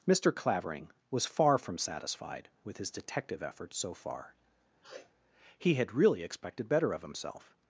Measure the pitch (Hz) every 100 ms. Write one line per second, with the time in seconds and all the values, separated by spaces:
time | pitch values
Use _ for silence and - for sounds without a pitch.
0 | - 185 175 - 131 95 87 73 80 _
1 | _ 127 - - 151 135 - 85 - 78
2 | - - 73 67 - _ 104 - 98 -
3 | - - - 90 76 - 87 - 92 82
4 | - 64 - _ _ _ _ _ - -
5 | - _ _ _ - _ 180 135 120 117
6 | 202 101 85 - 90 - 110 147 143 80
7 | 78 71 73 - - _